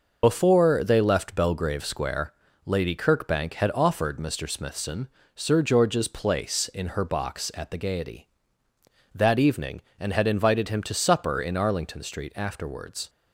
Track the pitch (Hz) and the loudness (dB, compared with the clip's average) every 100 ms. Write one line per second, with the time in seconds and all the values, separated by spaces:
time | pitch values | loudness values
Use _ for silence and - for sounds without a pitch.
0 | _ _ 117 - 180 180 170 143 98 113 | _ _ 2 4 4 6 6 2 4 4
1 | 104 95 - - 87 82 80 73 - - | 6 2 0 0 0 0 -2 -2 -6 -6
2 | 69 67 - _ _ _ - 98 87 85 | -4 -4 -6 _ _ _ -2 0 0 0
3 | - 156 - 78 82 - 104 - 165 - | 2 2 2 -2 -2 -2 -2 2 0 0
4 | 76 71 80 - 73 - 69 - - 82 | -4 -4 -8 -6 -8 -8 -8 -8 -8 -6
5 | 131 _ _ - - 160 147 123 113 117 | -8 _ _ -10 0 2 4 4 4 2
6 | 110 - 104 78 - - - - 92 - | -4 -2 -2 -2 -2 -4 -4 -6 -4 -4
7 | 87 80 65 - - - 80 87 98 92 | -2 -2 -4 -6 -10 -8 -10 -6 -4 -4
8 | 76 57 _ _ _ _ _ _ _ _ | -6 -12 _ _ _ _ _ _ _ _
9 | _ - 107 117 143 127 67 - _ _ | _ 2 2 4 2 2 -8 -10 _ _
10 | 101 98 107 104 110 110 107 107 - 104 | -2 0 2 4 4 2 0 -4 -4 -2
11 | - 170 76 69 73 90 107 95 76 76 | 2 2 2 -2 -2 0 0 0 -4 -10
12 | - - 71 - 101 - 78 64 - - | -10 -10 -10 -8 -8 -6 -10 -10 -12 -12
13 | - _ _ | -12 _ _